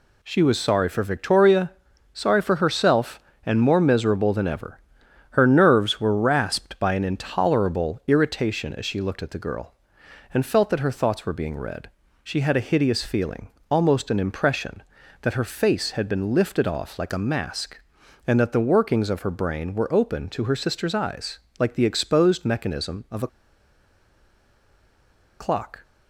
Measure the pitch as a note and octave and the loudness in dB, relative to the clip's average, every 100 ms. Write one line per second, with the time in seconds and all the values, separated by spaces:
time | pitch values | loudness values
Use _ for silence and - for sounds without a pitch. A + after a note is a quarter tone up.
0 | _ _ - - D3+ A2+ - G2+ F#2 - | _ _ -4 2 4 2 2 2 2 -2
1 | G2 F#2 - F#3+ G3 F#3+ F3+ - _ _ | -4 -6 2 4 6 4 0 -8 _ _
2 | _ - G#3 G#3 F#3+ E3+ E3+ - F#3+ A#2+ | _ -6 0 0 2 0 0 2 4 4
3 | A#2+ - _ _ - A2+ B2 F3 D#3+ A#2+ | 0 -12 _ _ 0 2 4 4 4 4
4 | A2+ G2+ G#2 G#2 F#2+ D2+ - - _ _ | 2 2 0 0 -2 -4 -10 -18 _ _
5 | _ _ _ - B2+ C#3 F#3 A#2 G#2 - | _ _ _ 2 6 8 8 6 2 -2
6 | A2 G#2 A#2+ D3 G#2 - - - G2 F#2+ | 0 2 2 0 -2 -6 -10 -4 0 0
7 | F#2+ F#2+ - - F3+ C3 F#2+ F2 E2 F#2 | -2 -4 -4 0 2 2 2 0 -4 -4
8 | - C#3+ D3+ - A#2 - E2+ - - G2+ | 2 2 2 0 -4 -2 -8 -8 -6 -4
9 | F#2+ F#2 E2 E2+ - A#1 - _ _ _ | -4 -6 -10 -8 -6 -8 -10 _ _ _
10 | - - - B2+ C3+ A3+ G#3 E3 C#3 B2 | -20 -20 -4 -4 0 0 2 -2 -4 -2
11 | A#2+ G#2 - E2+ D#2 C#2+ A#1+ G1+ - _ | -2 -2 -6 -6 -6 -8 -10 -12 -16 _
12 | _ _ - D3+ C#3 C3 - D#3+ C#3 A2+ | _ _ -6 -2 0 0 0 0 2 0
13 | - G#2+ E2+ - - _ _ D#3 E3 C3+ | -2 -4 -4 -6 -16 _ _ 2 4 2
14 | - G#2+ F#2+ - D3 C3+ - - _ _ | 0 -2 -2 0 -2 -2 -10 -14 _ _
15 | - - B2 B2+ A#2+ - G#3+ B2 - - | -20 -6 -4 -4 -6 0 0 0 -2 -4
16 | G2+ G2 G2 C#3 G3 - A2+ D2 G1+ - | -2 -2 0 0 0 0 0 -2 -8 -8
17 | F2 F#2 G#2+ D3+ D#2 - - - _ _ | -6 -4 -2 -4 -6 -10 -12 -16 _ _
18 | - _ - A#2+ A#2 A#2+ A#2 G3 A3 A#2 | -20 _ 0 2 2 2 2 2 2 0
19 | G#2 F#2+ G2+ F2+ F2+ D#2 E2+ G#2 A2+ F#3+ | 0 -2 -4 -4 -4 -4 -4 -4 0 0
20 | A#3+ D2+ C#2+ - A2+ C3+ F3 - E3+ G#3+ | 0 -4 -6 -6 -4 -4 -4 -6 -4 -4
21 | B2 F#2 - - _ _ B2 - A#2 - | -4 -8 -14 -16 _ _ -4 2 0 0
22 | - D#3 F3+ F3+ A#2 A2+ - D2 - F2+ | 0 4 4 2 -2 -2 -2 -6 -6 -10
23 | - A2 A#2+ _ _ _ _ _ _ _ | -10 -8 -8 _ _ _ _ _ _ _
24 | _ _ _ _ _ _ _ _ _ _ | _ _ _ _ _ _ _ _ _ _
25 | _ _ _ _ - D3 - - _ _ | _ _ _ _ -4 -4 -4 -18 _ _